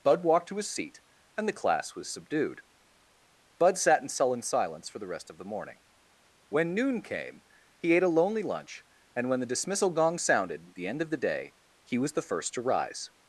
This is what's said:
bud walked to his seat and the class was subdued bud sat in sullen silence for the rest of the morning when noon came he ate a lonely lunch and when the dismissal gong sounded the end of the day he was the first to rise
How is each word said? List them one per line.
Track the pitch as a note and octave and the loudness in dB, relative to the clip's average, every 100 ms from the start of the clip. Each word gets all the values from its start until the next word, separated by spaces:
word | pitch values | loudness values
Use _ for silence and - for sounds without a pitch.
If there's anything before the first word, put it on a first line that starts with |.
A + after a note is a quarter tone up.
bud | C#3 D3+ | 4 4
walked | E3+ E3+ E3+ | 4 2 2
to | G3 | -8
his | G3+ | -6
seat | - E2+ - _ _ _ - | -8 -8 -12 _ _ _ -4
and | G#3+ | -4
the | |
class | - G2 D#2 - | 0 0 0 -2
was | - D2+ | -12 -10
subdued | - E2 D3+ G2+ B1+ _ _ _ _ _ _ _ _ _ _ | -12 -4 -2 -2 -4 _ _ _ _ _ _ _ _ _ _
bud | F3 - | 4 6
sat | F3 D3+ | 4 4
in | C#3 | 2
sullen | - C3 B2 | 0 0 0
silence | - C3 F2+ D#2+ - | 0 0 0 -4 -14
for | A2+ | -12
the | G2 | -8
rest | D#2+ - | -8 -10
of | E2 | -14
the | |
morning | F#2 G#2 C#2+ - _ _ _ _ _ _ _ | -8 -8 -8 -14 _ _ _ _ _ _ _
when | C#3 E3+ | 0 2
noon | F#3+ C4+ A#3 | 2 0 -2
came | - F2 B1+ B1+ _ _ _ _ | -4 -8 -8 -14 _ _ _ _
he | E3+ | 2
ate | E3+ | 4
a | F3+ | 6
lonely | D#3+ F#3 A3 | 4 4 0
lunch | E3+ E2 D2+ - _ _ _ | -2 -4 -6 -16 _ _ _
and | B2 B2+ | -4 0
when | C3 | 0
the | |
dismissal | B2 B2 - G3 G3 | 0 -4 -2 0 0
gong | D#3+ D#3+ E3+ | 2 2 2
sounded | - A#2+ F#2 D#2 E2+ | 2 2 0 -8 -12
the | - F2 | -8 -6
end | C#3+ | -4
of | D#3+ | -4
the | D3+ | -2
day | G#2 C#2+ C#2+ _ _ _ | 0 -2 -6 _ _ _
he | _ B2 | _ -2
was | C#3+ | -2
the | - | -4
first | - F2 - | -4 -4 -4
to | - | -4
rise | A#2+ F#2+ C#2 - - _ | 0 0 -2 -8 -14 _